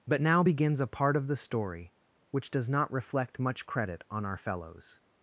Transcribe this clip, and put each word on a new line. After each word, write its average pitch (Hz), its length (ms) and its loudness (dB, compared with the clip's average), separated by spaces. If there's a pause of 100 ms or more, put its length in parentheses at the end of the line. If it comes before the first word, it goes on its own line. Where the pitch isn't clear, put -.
But 139 140 4
now 165 240 6
begins 151 400 4
a 131 60 2
part 143 300 2
of 139 100 0
the 143 100 0
story 90 560 -6 (380)
which 139 200 -4
does 123 180 -2
not 143 240 0
reflect 131 460 -2
much 127 260 0
credit 95 460 -4
on 104 140 -4
our 98 120 -4
fellows. 87 680 -8 (220)